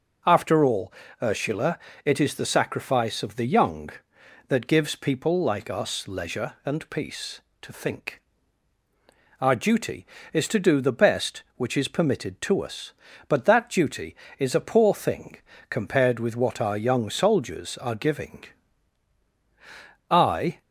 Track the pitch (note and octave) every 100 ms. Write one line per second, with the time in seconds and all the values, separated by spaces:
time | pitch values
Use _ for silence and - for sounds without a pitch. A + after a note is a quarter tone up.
0 | _ _ - E3+ - D#3+ C#3 G#2 G#2 -
1 | - - A#2+ F#2+ - G2+ D3 F3 - -
2 | - C#3 C#3+ - B2+ D3 A#2 B2+ - B2+
3 | A2+ - A2+ G#2+ A#2+ G#3+ B2+ D#2 D2+ -
4 | _ _ - - _ C3 - D#3+ D3+ -
5 | - C3 D#3 F3+ D3 G2+ - G2 A2+ -
6 | - F#2 F2 G#2 C3 - - D#3 - -
7 | C#2+ - - - _ _ - - D3+ -
8 | - - _ _ _ _ _ _ _ _
9 | _ _ _ _ C3+ B2+ G3+ A3+ - B1+
10 | - - - D#3+ - G#3+ F#3 C#3+ C3+ B2
11 | G3+ F#2 - - _ _ B2 D3 C3 -
12 | D#3+ A2+ G2+ F#2+ - F#3+ C#2 - - _
13 | - - - C#3+ G3+ A#3 A3+ - C3+ -
14 | E2 - - - C3+ D#3+ - A3 G#3+ -
15 | - - - - _ - _ B2+ G2+ C#3
16 | B2+ A2+ A#2 A#2 A#2+ - A2 G#2 A2+ B2+
17 | G#2 - G3 G#3 A#2 E2 F2 - B2+ A2
18 | D3 C#3+ D#2+ - - _ _ _ _ _
19 | _ _ _ _ _ _ - - - _
20 | _ F3 C3 E2+ D3 - _